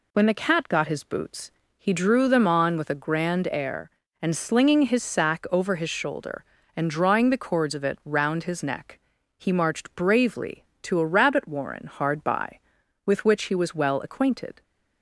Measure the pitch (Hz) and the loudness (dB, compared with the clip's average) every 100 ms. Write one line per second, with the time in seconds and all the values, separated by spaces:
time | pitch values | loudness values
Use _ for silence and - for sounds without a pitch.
0 | _ 208 214 214 - 330 - 160 156 147 | _ 2 2 2 0 0 2 0 0 -4
1 | - - 80 - - _ _ _ - 170 | -4 -6 -6 -12 -16 _ _ _ -2 0
2 | 185 247 262 254 196 170 170 165 151 147 | 2 4 4 4 4 4 2 0 -4 -6
3 | - 156 165 180 180 147 139 78 117 _ | -2 0 0 0 -2 -4 -4 -8 -12 _
4 | _ _ 165 160 - 233 277 302 269 247 | _ _ -4 -4 0 2 4 4 4 0
5 | - - 156 165 - 180 190 175 165 - | -2 0 0 -2 -2 -2 0 -4 -4 -6
6 | 147 - - - _ _ _ - 165 151 | -8 -8 -10 -12 _ _ _ -4 -4 0
7 | 185 214 247 262 - 170 151 147 139 - | 2 4 4 0 0 -2 0 -2 -4 -6
8 | 147 147 147 165 170 175 143 - - - | -2 0 0 -2 -4 -6 -6 -6 -10 -20
9 | _ _ _ _ - 180 160 156 - - | _ _ _ _ -2 0 0 -2 -12 -2
10 | 180 226 247 - - - _ _ - 175 | 2 4 2 -2 -10 -12 _ _ -4 -2
11 | 160 190 262 269 - 143 123 55 151 - | 2 2 4 2 -4 -8 -8 -12 -16 -4
12 | 143 151 139 - 50 - _ _ _ _ | -2 -2 -2 -4 -6 -14 _ _ _ _
13 | - 202 214 214 - 185 175 156 143 139 | -2 0 2 0 0 -2 -2 0 0 0
14 | - - 269 233 - - _ _ _ _ | -6 -2 0 0 -8 -16 _ _ _ _